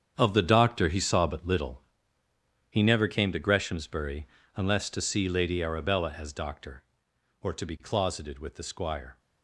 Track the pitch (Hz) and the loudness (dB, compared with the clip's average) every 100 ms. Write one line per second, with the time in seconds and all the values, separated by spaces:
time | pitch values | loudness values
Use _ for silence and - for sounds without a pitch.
0 | _ - 117 104 82 113 117 - 87 92 | _ 2 4 4 6 6 6 2 0 0
1 | - 98 82 73 87 90 67 64 _ _ | 2 2 2 -2 -2 -2 -2 -8 _ _
2 | _ _ _ _ _ _ _ 110 107 117 | _ _ _ _ _ _ _ 2 4 4
3 | 107 - 101 82 90 101 - 85 - 80 | 2 2 0 0 2 2 2 -6 -6 -6
4 | 73 71 73 _ _ - 95 101 - 101 | -6 -6 -12 _ _ -4 0 0 -2 -6
5 | - 107 92 90 87 87 82 80 80 95 | -2 0 0 0 0 0 -2 -4 0 0
6 | 82 76 76 78 76 71 71 69 _ _ | -2 -6 -10 -8 -8 -8 -16 -18 _ _
7 | _ _ _ _ 101 82 82 82 - 107 | _ _ _ _ -8 -6 -8 -10 -2 0
8 | 92 - 76 69 73 - - - 82 76 | 0 -4 -10 -10 -12 -10 -14 -6 -6 -6
9 | 65 - _ _ | -8 -20 _ _